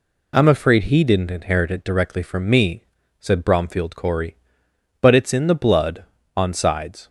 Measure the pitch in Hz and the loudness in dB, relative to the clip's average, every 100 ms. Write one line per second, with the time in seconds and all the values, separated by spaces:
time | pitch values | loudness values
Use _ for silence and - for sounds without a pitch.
0 | _ _ _ - 151 143 135 113 98 147 | _ _ _ 2 4 4 2 2 2 0
1 | 139 98 87 90 - 90 85 90 - 92 | 2 0 0 -8 -2 -2 -2 -6 -4 -2
2 | 90 90 87 92 95 127 98 82 _ _ | -2 -6 -6 -6 0 2 2 -4 _ _
3 | _ _ - 92 87 90 85 92 82 - | _ _ -4 -2 0 0 -2 -6 -8 -6
4 | 90 82 82 _ _ _ _ _ _ _ | -4 -4 -6 _ _ _ _ _ _ _
5 | 127 127 - 131 160 165 120 85 80 85 | 4 4 0 -4 -2 0 2 2 0 -10
6 | - _ _ - 92 87 87 78 82 - | -20 _ _ -4 -4 -2 -2 -2 -10 -18
7 | - | -20